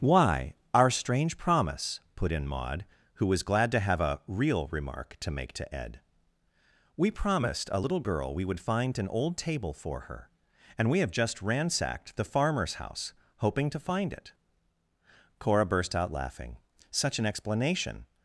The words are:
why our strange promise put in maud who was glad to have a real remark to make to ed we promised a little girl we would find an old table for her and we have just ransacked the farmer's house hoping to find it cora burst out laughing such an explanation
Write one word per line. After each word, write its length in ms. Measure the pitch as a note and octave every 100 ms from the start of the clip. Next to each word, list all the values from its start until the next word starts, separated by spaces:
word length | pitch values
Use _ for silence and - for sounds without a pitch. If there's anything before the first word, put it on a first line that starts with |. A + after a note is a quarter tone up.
why 540 | C3 F#3 C3 C#2 C2+ - _
our 160 | A#2+ B2+
strange 480 | - - B2+ D#3+ -
promise 600 | - E3 E2+ C#2 - - _
put 160 | - F#2
in 160 | D#2+ C#2+
maud 380 | C2+ B1 D2 - _ _ -
who 100 | G2
was 160 | F#2
glad 280 | - G#2 A#2
to 60 | A#2+
have 220 | G2 E2+
a 180 | D#2 D2
real 420 | - F#2+ D3+ G#2+ C#2+
remark 460 | D#2 C#2 B1+ - -
to 100 | -
make 240 | C#2+ B1+
to 220 | - -
ed 240 | C#2 A#1 A1 _ _ _ _ _ _ _ _ _
we 160 | - G3
promised 580 | - G#3 F#3+ A#2 - -
a 80 | G2
little 220 | C3+ F3+
girl 340 | A2+ D#2 C2+
we 100 | D2
would 160 | F#2 F#2
find 380 | - A2+ B2+ B2
an 100 | F#2+
old 300 | A2+ D#3 F3
table 340 | E3+ D3+ E2
for 280 | - E2 C2+
her 280 | - A#1 - _ _ _ - -
and 140 | A2+
we 80 | F3+
have 120 | C3+
just 300 | A#2+ A#2 -
ransacked 760 | G2 B2 E3+ - C#2 B1 - -
the 100 | G#2+
farmer's 480 | C#3 D3 C#3+ F2+
house 400 | - A1+ - - - _ _
hoping 320 | G#2 C3+ C#3+
to 100 | D3
find 320 | - F#3 F3+
it 220 | - - _ _ _ _ _ _ _ _ - _ _
cora 260 | - G#2
burst 320 | G2 F#2 F2 F2+
out 160 | F2
laughing 460 | D2 C2 - A#1 A1+ _ _ _
such 280 | - C#3+ -
an 60 |
explanation 840 | A2 G2+ G#2 G#2+ C3+ F#3 - G#1+ - _